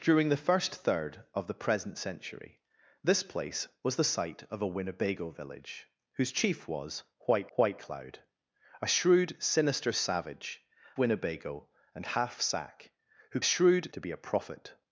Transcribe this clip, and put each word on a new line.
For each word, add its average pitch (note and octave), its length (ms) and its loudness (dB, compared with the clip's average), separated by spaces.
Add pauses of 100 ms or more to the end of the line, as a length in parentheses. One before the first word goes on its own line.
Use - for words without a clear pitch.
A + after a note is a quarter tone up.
During D#3 280 6
the C#3+ 140 2
first F3+ 300 2
third E2+ 520 -2 (100)
of F#2+ 100 0
the G2 80 -6
present G#2 420 -2
century, - 640 -10 (440)
this F#3 180 4
place - 460 -6 (160)
was B2+ 140 0
the D3+ 120 2
site E2 400 -4
of G#2 100 -8
a G2+ 80 0
Winnebago F#2 640 -2
village, C#2+ 640 -14 (220)
whose C3 180 -2
chief - 360 -2
was D#2 360 -8 (240)
White G#2 300 2
White G#2 240 2
Cloud, C2+ 400 -12 (600)
a A2 60 -4
shrewd, F3+ 540 4
sinister D3 520 2
savage, - 720 -4 (360)
Winnebago E2+ 720 0 (260)
and F2+ 120 -8
half A#2+ 340 -2
Sac, - 500 -6 (400)
who C3+ 100 -2
shrewd F3+ 500 4
to - 100 -10
be F2 100 -6
a D#2+ 60 -8
prophet. - 560 -4 (180)